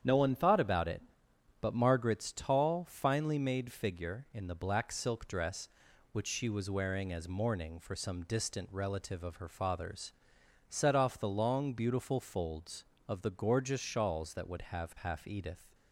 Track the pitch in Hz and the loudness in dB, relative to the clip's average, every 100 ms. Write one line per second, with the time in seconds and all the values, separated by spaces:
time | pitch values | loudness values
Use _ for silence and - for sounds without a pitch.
0 | 127 135 139 127 175 208 107 90 82 - | 6 6 6 6 6 6 6 2 2 -4
1 | - _ _ _ _ _ 110 113 123 131 | -10 _ _ _ _ _ -2 4 6 6
2 | 117 107 - - - 135 151 170 175 - | 4 0 -2 -8 2 4 4 0 -6 -2
3 | 139 143 156 151 135 127 123 - 107 87 | 2 2 2 0 2 0 -4 -4 -4 -2
4 | 85 107 139 113 90 85 92 101 - - | -6 -6 -8 -8 -6 -4 0 0 -2 -4
5 | 123 113 - 95 85 - - - - - | -2 -2 -4 -2 -2 -4 -12 -16 -20 -20
6 | _ 110 - - 120 104 95 98 95 95 | _ -6 -4 -2 -2 -2 -2 0 0 0
7 | 95 85 85 92 117 101 80 82 - 95 | -2 -4 -4 0 0 0 -4 -10 -10 -6
8 | - 90 85 113 - 101 90 95 98 98 | -4 -6 -2 -2 -2 -4 -6 -4 -2 -4
9 | - 90 87 - 85 - 95 87 85 - | -6 -6 -6 -8 -12 -2 -2 0 -4 -8
10 | - _ _ - - _ _ - 151 135 | -14 _ _ -20 -20 _ _ 2 4 6
11 | 127 - 107 101 113 131 143 117 117 123 | 4 2 -2 2 2 2 0 0 0 0
12 | - 131 - 98 82 80 - - - _ | 0 -2 0 -2 -2 -4 -10 -14 -14 _
13 | - 98 107 92 104 127 131 135 - 120 | -6 -2 -2 0 2 2 2 -4 -2 0
14 | 104 80 80 - 87 87 - 87 82 - | 0 0 -4 -8 -8 -8 -6 -6 -6 -6
15 | 87 80 - 101 87 87 - _ _ | -6 -6 -6 -6 -6 -10 -18 _ _